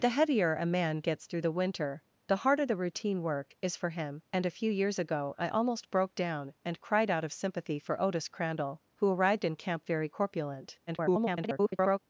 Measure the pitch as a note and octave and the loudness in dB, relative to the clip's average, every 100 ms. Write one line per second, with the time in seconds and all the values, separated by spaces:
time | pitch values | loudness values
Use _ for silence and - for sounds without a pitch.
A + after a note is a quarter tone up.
0 | B3 A#3+ D4+ B3 E3+ D#3+ E3+ F3+ E3 D#3 | 2 4 4 4 4 2 2 2 2 0
1 | D#3 D#3 - E3+ E3 E3 F#3 F#3+ D3 C#3 | -2 -2 -4 -2 0 0 -2 0 -4 -4
2 | _ _ - F#3+ C4 C#4+ C4+ F#3 F3+ - | _ _ -2 2 4 2 2 0 -2 -2
3 | G#3 F#3+ E3 C#3+ C#3 - F#3 - E3+ E3 | -2 -2 0 -2 -4 -6 -6 -2 -4 -4
4 | D3+ D3 _ F#3 F3+ - A3 G3 G3 G3 | -6 -8 _ -2 -2 -2 -2 2 0 0
5 | E3 D3+ C#3+ - F3 A3 A#3+ A#3 - F#3+ | -2 -2 -2 -4 -2 0 0 -2 -2 0
6 | F#3+ - F3 D3+ C#3 - F3 E3+ - G#3+ | 0 -2 -2 -2 -6 -8 -8 -8 0 2
7 | A3 E3 D#3+ - F#3+ F3 - D3 - D#3+ | 2 0 -2 -4 -4 -4 -4 -4 -2 0
8 | F#3+ E3+ - - E3 D#3+ C#3 D#3 _ _ | 0 0 -6 -4 -4 -2 -4 -6 _ _
9 | G3+ F#3 F#3+ G#3+ E3+ D#3+ - E3 - D#3+ | 0 4 2 2 0 -2 -4 -4 0 0
10 | D#3 - G3+ F3 D3 C3+ - - - E3 | 0 -2 -2 -2 -4 -8 -14 -14 -8 -2
11 | E3 F3+ A3+ F3 E3 - G3+ F#3 F#3+ G3 | 2 2 2 -2 -4 0 0 2 2 2